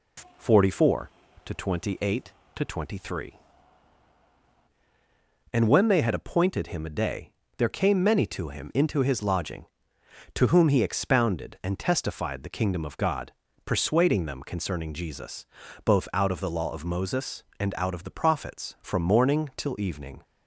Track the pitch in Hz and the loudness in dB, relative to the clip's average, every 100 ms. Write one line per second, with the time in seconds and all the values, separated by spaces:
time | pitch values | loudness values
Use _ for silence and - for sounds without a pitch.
0 | _ - - - - 107 95 - 156 73 | _ -20 -20 -10 6 6 6 4 2 2
1 | - _ _ - - 85 - 87 101 98 | -6 _ _ -20 -12 -6 -4 -4 -4 -4
2 | 101 110 - _ _ - 92 85 76 92 | -2 -2 -6 _ _ -8 -6 -6 -6 -8
3 | - 85 - - _ _ _ _ _ _ | -6 -8 -8 -16 _ _ _ _ _ _
4 | _ _ _ _ _ _ _ _ _ _ | _ _ _ _ _ _ _ _ _ _
5 | _ _ _ _ _ 117 110 147 220 185 | _ _ _ _ _ 2 6 6 6 4
6 | 117 - - 170 180 104 80 82 78 76 | 2 -2 -2 0 0 0 -6 -6 -6 -2
7 | 104 53 - _ _ - 117 - 196 196 | -2 -4 -12 _ _ -2 -2 2 2 4
8 | 190 220 104 - 78 69 71 - 151 151 | 4 2 0 -2 -6 -8 -4 0 0 2
9 | 131 117 104 92 82 52 - _ _ _ | 0 0 0 0 -2 -10 -14 _ _ _
10 | _ - - - 120 175 165 135 98 - | _ -20 -14 0 4 6 6 4 2 -2
11 | - 127 117 90 60 - 95 95 - 175 | 2 2 4 0 -6 -8 -6 -2 0 0
12 | - - 78 69 78 - 107 87 76 - | -2 -4 -6 -6 -10 -2 0 0 -4 -2
13 | 92 69 60 _ _ _ - - - 156 | -2 -2 -8 _ _ _ -4 -2 2 2
14 | 175 110 78 65 - 87 - 87 80 78 | 4 2 0 -6 -8 -6 -4 -4 -4 -6
15 | 85 71 64 - - - - - - 98 | -8 -8 -12 -14 -18 -20 -20 -4 2 2
16 | - 95 98 82 90 82 82 76 85 87 | 2 -2 0 0 -2 -2 -4 -4 -4 -2
17 | 95 127 - - _ _ 101 - 92 90 | -2 -4 -6 -14 _ _ -4 -2 -4 -4
18 | - - 160 156 - - - - - 92 | -10 -2 0 0 -6 -12 -16 -16 -4 0
19 | 85 110 131 147 151 - 143 - 98 73 | 4 4 4 2 -2 -6 -6 -4 -4 -6
20 | 69 65 _ _ | -10 -14 _ _